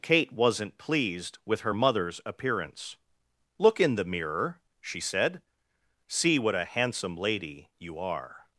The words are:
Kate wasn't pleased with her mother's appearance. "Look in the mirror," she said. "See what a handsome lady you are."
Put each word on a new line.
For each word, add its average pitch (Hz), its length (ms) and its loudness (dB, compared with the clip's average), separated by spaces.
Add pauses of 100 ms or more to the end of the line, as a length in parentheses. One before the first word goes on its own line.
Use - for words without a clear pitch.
Kate 160 300 4
wasn't 110 460 2
pleased 101 680 -2
with 107 160 0
her 107 120 0
mother's 104 540 0
appearance. 104 680 -6 (640)
"Look 220 220 6
in 143 160 4
the 98 80 0
mirror," 87 580 -4 (180)
she - 200 -10
said. 147 420 -2 (680)
"See 165 320 2
what 107 160 2
a 87 80 -2
handsome 110 520 -2
lady 85 640 -4
you 82 220 -12
are." 82 480 -8 (100)